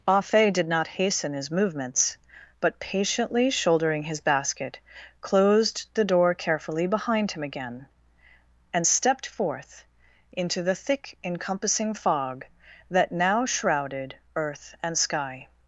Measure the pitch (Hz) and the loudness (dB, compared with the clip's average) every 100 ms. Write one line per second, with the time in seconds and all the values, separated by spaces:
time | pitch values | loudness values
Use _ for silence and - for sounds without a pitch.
0 | - 196 - 220 214 185 165 165 160 - | 4 2 4 4 4 2 0 0 -2 -2
1 | 190 - 151 143 139 170 202 151 127 - | -2 0 -4 -6 -4 0 0 -2 -4 0
2 | - - _ - - _ 175 - - 190 | -2 -2 _ -20 -20 _ -2 -2 -6 -2
3 | 202 - 233 240 254 262 180 165 160 151 | -2 -2 0 0 0 2 2 2 2 -2
4 | 151 151 - 139 143 - 131 - _ - | -4 -4 0 0 0 -6 -10 -10 _ -20
5 | - _ - 196 196 214 220 - - - | -20 _ 2 4 6 4 2 -4 -6 -2
6 | 202 175 175 175 - 156 - 156 180 208 | 2 4 4 2 0 -2 -2 -2 0 0
7 | - 220 208 165 147 139 123 123 143 _ | 0 0 -2 -4 -8 -8 -10 -12 -16 _
8 | _ _ - - _ _ _ 175 170 - | _ _ -20 -20 _ _ _ 0 0 2
9 | 254 262 - - 185 131 - - _ _ | 2 0 -4 -4 -2 -2 -10 -20 _ _
10 | _ _ _ - 175 190 175 185 - 277 | _ _ _ -6 -4 0 0 -2 0 -2
11 | - - 180 175 - 190 - - 220 208 | -2 -10 -8 -6 -4 -4 -2 -2 -2 0
12 | 196 151 131 131 - _ - - _ 180 | 0 2 -2 -8 -14 _ -20 -20 _ 2
13 | - 170 180 214 254 - 202 147 139 135 | 2 2 2 2 0 0 2 0 -2 -6
14 | 131 - _ 165 151 147 - - 170 165 | -8 -12 _ -4 -4 -6 -16 -8 -4 -2
15 | - 156 135 131 - _ | 0 -2 -4 -10 -18 _